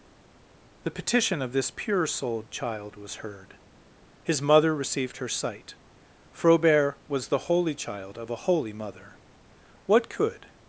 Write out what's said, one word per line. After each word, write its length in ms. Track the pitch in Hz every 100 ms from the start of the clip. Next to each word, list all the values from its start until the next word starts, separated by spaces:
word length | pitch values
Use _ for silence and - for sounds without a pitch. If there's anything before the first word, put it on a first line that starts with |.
| - - - - - - - -
The 80 | 160
petition 520 | - - 247 - 160
of 100 | 127
this 180 | 135 127
pure 360 | - - 196 156
souled 440 | - 127 113 107
child 460 | - 123 107 104 104
was 200 | 101 -
heard. 420 | 107 101 95 - - - - - - -
His 160 | - 147
mother 340 | 143 156 160
received 440 | 151 135 143 127 -
her 100 | 123
sight, 460 | - 131 101 - - - - - - -
Frobert 640 | - 165 165 165 151 143 - -
was 220 | 139 -
the 220 | 139 -
holy 240 | 175 170
child 420 | 139 - 101 98 107
of 140 | 117
a 180 | 117 -
holy 240 | 170 113
mother. 460 | 107 107 98 - - - - - - - -
What 240 | - 226 -
could 380 | - 135 - - -